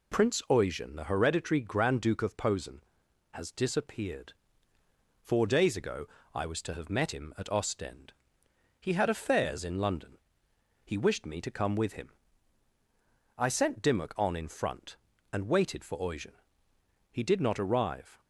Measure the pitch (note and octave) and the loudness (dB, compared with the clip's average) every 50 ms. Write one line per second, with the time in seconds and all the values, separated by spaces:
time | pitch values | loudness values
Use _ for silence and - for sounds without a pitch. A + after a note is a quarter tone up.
0 | _ _ - - G#3+ A#3+ - - - _ C#3 A#2+ G2+ F2+ E2 - - B1+ C#2 D#2 | _ _ 2 4 4 4 2 -4 0 _ 4 4 4 4 0 -4 -8 -10 -10 -10
1 | D#2 F#2+ G2 G2 A2 C#3+ D#3+ F3 - - D#3 D3 A#2 G2+ - G2+ A2 B2+ C3 A#2+ | -2 0 4 4 6 6 4 2 0 2 0 0 0 0 2 4 4 4 4 4
2 | G#2 A#2 A2 - A2+ G2+ - - - A#2 G2+ F#2+ D#2 - C2+ C2+ _ _ _ _ | 4 2 2 2 0 -4 -4 0 2 2 2 2 -2 -8 -14 -18 _ _ _ _
3 | _ _ _ _ _ _ - - E2+ - _ - B2+ A#2+ - D3+ C#3 - - - | _ _ _ _ _ _ -12 -10 -10 -10 _ -4 -4 0 0 -2 -4 -4 -8 -6
4 | G#2 F2+ D2+ C2+ B1 - - _ _ _ _ _ _ _ _ _ _ _ _ _ | -6 -6 -6 -8 -12 -18 -20 _ _ _ _ _ _ _ _ _ _ _ _ _
5 | _ _ _ _ _ - A#2+ A#2 A2+ G#2 B2+ D3+ F#3+ F3 - F#2+ - D2 B1 C2+ | _ _ _ _ _ 2 4 4 4 4 4 4 4 4 2 -2 -6 -6 -8 -8
6 | D2 - - - _ _ _ - D#2 E2 D#2+ - - - E2 E2 D#2 - F#2+ B2 | -10 -12 -14 -20 _ _ _ -4 -4 -4 -6 -6 -6 -6 -6 -6 -6 -2 -2 -2
7 | D#3 - - C#2 D2 D2+ - - G2 - G#2 G#2+ - - - - F2 B1+ B1+ C2 | 0 -2 -4 -10 -10 -12 -10 -10 -6 -2 -2 -2 0 -2 -6 -6 -10 -12 -12 -14
8 | C#2 - _ _ _ _ _ _ _ _ _ _ _ _ _ _ - F#3+ F3 F3+ | -20 -20 _ _ _ _ _ _ _ _ _ _ _ _ _ _ -2 -2 2 2
9 | G#3+ A3+ A3 - - - C4+ A3+ A2 D#2 C2+ D2+ E2 F2 F2 F#2+ G#2 G2+ F#2 D#2+ | 2 2 0 -2 0 2 4 4 4 0 -2 -4 -4 -4 -2 0 0 0 0 -2
10 | - - - _ _ _ _ _ _ _ _ _ _ _ _ _ _ - A2 G2 | -6 -12 -20 _ _ _ _ _ _ _ _ _ _ _ _ _ _ -4 -4 0
11 | C3 G#3 - - - D#2+ D2+ F2 - A#2+ - - G#2+ G2+ G#2 G#2+ A2+ G2+ - - | 2 0 0 0 -6 -8 -10 -8 -8 -8 -4 -2 0 0 2 0 0 -2 -2 -10
12 | C2+ - _ _ _ _ _ _ _ _ _ _ _ _ _ _ _ _ _ _ | -14 -14 _ _ _ _ _ _ _ _ _ _ _ _ _ _ _ _ _ _
13 | _ _ _ _ _ _ _ - B2 C3 - - C4+ D#4+ C4 A2+ - D3 B2+ F#2 | _ _ _ _ _ _ _ 0 0 0 2 2 0 0 0 0 2 2 2 2
14 | D#2 - - - G#2 F#2 E2+ E2 E2 D#2 - - - E2 B1+ - _ - - _ | 0 -4 -2 0 0 0 0 -2 -6 -8 -6 -4 -4 -4 -4 -6 _ -20 -20 _
15 | _ _ _ _ _ _ - G2+ F#2+ G#2+ D#3+ G3 F#3 - - - - - - - | _ _ _ _ _ _ -6 -4 -2 2 2 2 2 0 -4 -12 -8 -8 -6 -4
16 | F#2 F2+ E2 C#2+ - - - _ _ _ _ _ _ _ _ _ _ _ _ _ | -4 -4 -4 -6 -10 -14 -16 _ _ _ _ _ _ _ _ _ _ _ _ _
17 | _ _ _ A#2+ A#2 - G3+ G3 D3 A#2 G2+ - G2+ F#2 A2+ B2+ A2+ F2+ C2+ C2 | _ _ _ -6 0 0 2 2 2 0 0 0 0 0 2 2 0 0 -4 -8
18 | - - - _ _ | -12 -20 -20 _ _